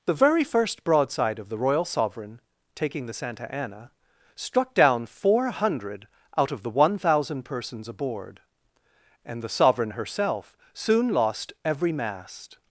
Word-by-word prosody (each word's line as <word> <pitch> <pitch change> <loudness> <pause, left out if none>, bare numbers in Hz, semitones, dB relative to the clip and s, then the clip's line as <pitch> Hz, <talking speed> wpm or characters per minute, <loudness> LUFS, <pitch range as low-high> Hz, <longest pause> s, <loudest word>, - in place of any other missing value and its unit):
The - - +3
very 300 +4 +6
first 230 -5 0
broadside 145 -8 +2
of 105 -2 -12
the 110 -1 -6
Royal 140 +7 +2
Sovereign, 110 -5 -3 0.3
taking 150 -3 -4
the 115 - -9
Santa 120 -2 -8
Ana, 120 -3 -8 0.4
struck 255 0 -1
down 125 - +6
four 215 - +2
hundred 110 - -3 0.3
out 140 +1 +2
of 135 -8 -7
the 120 - -5
one 150 - +4
thousand 150 -7 +1
persons 120 -4 -8
aboard; 115 -4 -7 0.8
and 115 -1 -9
the 115 - -6
Sovereign 120 -3 +4
herself 200 - -4 0.2
soon 230 +2 +2
lost 110 - 0
every 155 +2 0
mast. 105 - -8
135 Hz, 145 wpm, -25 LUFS, 115-175 Hz, 0.8 s, very